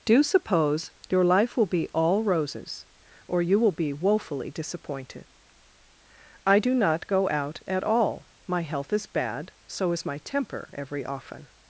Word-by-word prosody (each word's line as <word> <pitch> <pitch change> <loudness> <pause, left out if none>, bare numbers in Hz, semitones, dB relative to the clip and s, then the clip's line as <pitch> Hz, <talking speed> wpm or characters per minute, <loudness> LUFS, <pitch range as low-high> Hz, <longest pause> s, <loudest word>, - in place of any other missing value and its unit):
"Do 240 +5 +7
suppose 165 - +2 0.2
your 185 -1 +4
life 195 +8 +4
will 225 - +5
be 175 -3 -1
all 170 +7 +3
roses, 165 -8 -2 0.4
or 175 -1 +1
you 185 +4 +4
will 225 -2 +5
be 155 -5 -2
woefully 170 -3 0
disappointed. 145 -4 -8 1.2
I 200 +1 +8
do 250 +3 +1
not 170 -10 +2
go 190 -1 +2
out 150 0 -3
at 185 0 -1
all; 225 0 +1 0.2
my 180 -2 -1
health 145 -1 -5
is 210 0 0
bad - - -4
so 180 -3 -2
is 170 -1 -3
my 140 - -4
temper 275 - -5
every 140 -1 -6
often. 135 0 -9
175 Hz, 160 wpm, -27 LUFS, 150-210 Hz, 1.2 s, I